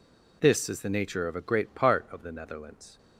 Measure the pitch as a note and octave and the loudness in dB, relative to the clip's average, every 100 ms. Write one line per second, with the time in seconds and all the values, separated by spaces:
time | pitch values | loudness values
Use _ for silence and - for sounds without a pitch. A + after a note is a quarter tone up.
0 | _ _ _ _ D3+ A#2 - G2 G2+ G2+ | _ _ _ _ 4 4 -2 -6 -2 -2
1 | G2 F#2 E2+ E2+ - A2+ - - C3 F#2+ | -2 -4 -4 -6 0 0 0 2 4 4
2 | - F#2 F2 D#2+ D#2+ D#2 D2+ D2 - - | -2 -14 -12 -12 -12 -12 -14 -18 -20 -20
3 | _ | _